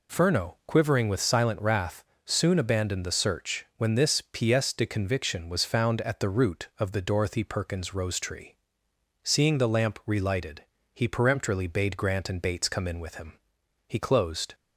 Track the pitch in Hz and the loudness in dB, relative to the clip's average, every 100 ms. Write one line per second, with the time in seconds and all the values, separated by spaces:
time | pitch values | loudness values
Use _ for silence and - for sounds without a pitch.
0 | _ - 180 135 85 - - 156 151 135 | _ 2 4 4 -2 -12 2 4 6 4
1 | 110 95 - 117 117 95 107 107 87 - | 2 0 2 2 2 0 0 2 0 -8
2 | _ _ - - 165 180 113 110 107 95 | _ _ -4 2 4 4 2 0 2 -2
3 | 90 - 110 80 - - - _ 113 113 | -2 0 0 -2 -6 -10 -10 _ 0 2
4 | 147 - - - 113 127 - - 113 110 | 2 0 -4 -2 2 2 2 -2 -2 -2
5 | 98 135 - 92 82 87 - 117 113 113 | -2 -2 -2 -6 -6 -4 0 2 2 0
6 | 117 104 101 101 120 82 - _ 98 104 | -4 -2 0 2 2 0 -14 _ -4 -2
7 | 90 104 107 - 104 104 95 98 90 98 | 0 0 0 -2 -4 -6 -4 -8 -6 -6
8 | 90 - - - - _ _ _ _ _ | -4 -4 -6 -12 -16 _ _ _ _ _
9 | _ _ - - 151 147 120 113 110 - | _ _ -2 2 4 4 2 2 0 -2
10 | - 107 95 95 85 - _ _ _ - | -2 0 2 0 -4 -14 _ _ _ -4
11 | 117 - 123 135 - 95 92 101 101 - | -2 2 2 2 0 -2 -2 -2 -2 0
12 | 98 95 - 92 90 87 - - 90 85 | -2 -2 -4 -4 -4 -2 -4 -2 -4 -6
13 | 80 - 78 - _ _ _ _ _ 113 | -10 -12 -16 -18 _ _ _ _ _ -6
14 | - 131 87 80 - - _ | 2 2 2 -4 -8 -12 _